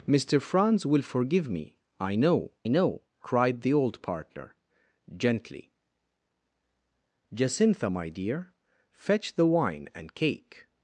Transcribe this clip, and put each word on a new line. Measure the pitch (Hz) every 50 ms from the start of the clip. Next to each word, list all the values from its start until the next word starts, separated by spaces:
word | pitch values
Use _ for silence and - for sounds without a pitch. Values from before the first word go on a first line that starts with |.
| -
"'Mister | - 139 139 - - 151 139
Franz | - - - 185 202 220 226 196 -
will | 139 147 143 131
forgive | - - 127 123 131 170 190 160 127
me, | 92 80 76 - _ _ _ _ _ _
I | 95 95 101
know | 107 131 170 170 113 76 - _ _ _
know,' | 113 123 170 190 135 - - _ _ _ _
cried | - - 131 120 123 127 123 120
the | 120 127 143
old | 151 135 117 - -
partner, | - - 90 - - _ _ 73 65 - _ _ _ _ _ _ _ _ _ _ _ - 82
gently. | 90 120 120 117 107 - - 69 73 - _ _ _ _ _ _ _ _ _ _ _ _ _ _ _ _ _ _ _ _ _ _ _ _ _ _ _ _ _ _ _ _ _
'Jacintha, | 107 110 131 131 - - 220 226 196 - - 101
my | 90 90 85 82
dear, | 80 92 92 104 131 170 180 _ _ _ _ _ _ _ _ _
fetch | _ _ - - 202 214 - - _
the | - 170
wine | 165 165 170 147 95 78 73 71 - _
and | 85 82 80 _
cake! | - 156 135 - - _ _ - - - _ _ _